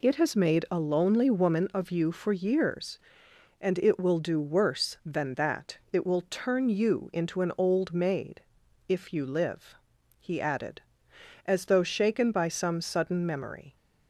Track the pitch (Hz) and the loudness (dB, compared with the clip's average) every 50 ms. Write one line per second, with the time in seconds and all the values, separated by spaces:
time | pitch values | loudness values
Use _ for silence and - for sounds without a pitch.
0 | - 247 285 - 330 302 - 214 180 165 160 165 - - 180 170 156 147 147 151 | 4 2 4 4 0 2 4 2 4 4 4 2 2 0 -2 -2 0 2 2 4
1 | 175 190 214 233 247 277 226 175 185 175 165 160 185 - - 190 180 - 175 170 | 4 4 4 4 4 4 4 4 4 2 4 2 0 -2 -2 -6 -4 -2 0 0
2 | 160 160 170 - - 214 208 180 180 202 254 311 269 151 - - - - - _ | 0 0 -2 -2 -2 -2 -2 -2 0 0 0 2 0 0 -2 -6 -12 -14 -14 _
3 | _ - - - - - - - - _ _ _ - 196 185 180 185 214 - - | _ -20 -20 -20 -20 -20 -20 -20 -20 _ _ _ -2 -2 0 4 4 2 2 4
4 | 180 180 175 165 156 175 165 151 147 143 156 185 214 156 - - - - - - | 2 2 2 2 0 0 -2 -2 -2 0 0 2 2 2 0 -2 -6 -6 -6 -12
5 | _ 156 143 156 147 131 127 139 147 151 127 - - - - - _ _ - 180 | _ -6 -4 -4 -4 -4 -2 -2 -2 -2 -2 -4 -8 -16 -20 -20 _ _ -2 -2
6 | - 180 180 180 175 _ - - - 247 247 254 262 247 208 190 226 226 170 - | 0 0 -2 -2 -2 _ -12 -8 -4 -4 -2 0 0 0 0 0 0 0 0 -2
7 | - - - 170 170 170 - 185 185 170 - - 185 185 185 190 190 180 165 175 | -4 -6 -4 -4 -4 -2 -2 -2 -2 -2 0 0 2 2 2 2 0 -2 -2 -2
8 | 175 185 196 151 - - - - _ _ _ _ _ _ _ _ _ - 185 180 | 0 0 -2 -2 -6 -10 -14 -20 _ _ _ _ _ _ _ _ _ -4 -4 -4
9 | - - - 156 139 131 135 160 175 127 - - - - - - _ _ _ _ | -2 -6 -6 -4 -4 -2 -2 0 0 -2 -2 -8 -14 -20 -20 -20 _ _ _ _
10 | _ _ _ _ _ - 175 147 - 151 143 127 - - - - _ _ _ _ | _ _ _ _ _ -6 -4 -2 -2 -2 -2 -2 -6 -8 -10 -14 _ _ _ _
11 | _ _ - - - - - - _ - 196 180 - - 196 185 175 - - - | _ _ -20 -20 -20 -20 -20 -10 _ 0 0 0 4 4 4 4 4 2 0 2
12 | 208 214 220 - 240 233 214 185 165 170 - - - 175 170 170 165 - - 175 | 2 2 2 2 0 2 2 0 0 0 -2 -2 -2 -2 -2 -2 -4 -2 -2 -2
13 | 160 - 180 175 175 170 156 139 127 110 - - - 139 _ _ _ _ _ _ | 0 0 0 0 0 -2 -2 -4 -6 -10 -12 -14 -16 -20 _ _ _ _ _ _
14 | _ | _